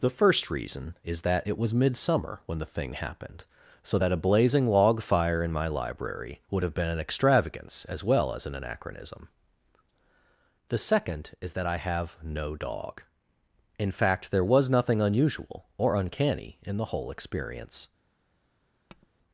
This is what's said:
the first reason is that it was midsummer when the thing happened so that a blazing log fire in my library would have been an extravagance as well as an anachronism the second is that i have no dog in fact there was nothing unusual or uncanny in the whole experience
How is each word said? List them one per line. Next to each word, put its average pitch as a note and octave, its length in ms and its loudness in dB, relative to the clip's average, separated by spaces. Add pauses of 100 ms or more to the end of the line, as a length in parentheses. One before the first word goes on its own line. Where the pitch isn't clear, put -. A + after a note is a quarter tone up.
the B2+ 80 2
first - 400 4
reason C2+ 540 -6
is E2+ 180 -4
that F2+ 240 2
it G#2 140 -2
was A2+ 160 0
midsummer B2+ 720 0
when E2 120 -4
the E2 140 -6
thing C2 200 -4
happened - 500 -10 (400)
so - 160 0
that F#2 160 4
a E2+ 100 0
blazing A#2+ 440 4
log G#2+ 340 6
fire E2+ 420 2
in E2 80 0
my D#2+ 180 -2
library B1 720 -6 (100)
would F#2 140 0
have E2+ 120 -2
been E2+ 140 0
an E2 100 -2
extravagance - 880 0
as - 180 -8
well G2 320 2
as - 100 -8
an C#2+ 100 -6
anachronism - 760 -10 (1400)
the A#2+ 120 0
second E2+ 520 0 (100)
is F2+ 120 -8
that F2+ 140 -2
i F2 100 0
have E2+ 440 -4
no D2+ 360 -6
dog - 460 -8 (760)
in G2+ 140 0
fact F#2+ 400 0
there F#2 120 2
was B2+ 240 4
nothing B2 320 4
unusual A2 680 0 (100)
or A2+ 180 2
uncanny F#2+ 680 -2
in G2+ 140 -6
the G#2+ 100 -4
whole C2 220 -6
experience A#1 800 -8 (1500)